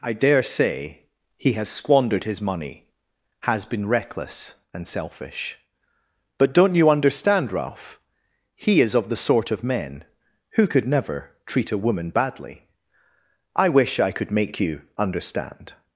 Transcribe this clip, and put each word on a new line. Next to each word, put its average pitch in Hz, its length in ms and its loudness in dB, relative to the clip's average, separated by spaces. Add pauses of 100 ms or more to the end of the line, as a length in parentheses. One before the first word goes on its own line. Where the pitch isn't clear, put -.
I 117 100 -4
dare 135 280 4
say 73 640 -2 (340)
he 123 160 0
has 110 160 -2
squandered 127 540 2
his 104 180 -6
money, 85 460 -6 (540)
has 110 240 -2
been 104 220 -6
reckless - 680 -4 (180)
and 87 140 -4
selfish, - 720 -6 (800)
but 135 140 4
don't 180 200 6
you 165 160 6
understand, 147 640 2
Ralph, - 480 -8 (560)
he 196 260 2
is 113 140 2
of 110 140 2
the 113 80 -2
sort 117 340 2
of 107 120 -4
men 85 420 -6 (480)
who 214 120 4
could 120 220 0
never 123 440 -4 (120)
treat - 260 -2
a 104 80 -2
woman 98 300 -2
badly? 110 540 -4 (920)
I 190 140 2
wish 135 320 2
I 98 100 2
could 98 220 -6
make 104 300 -2
you 78 220 -2 (160)
understand. 87 760 -4 (240)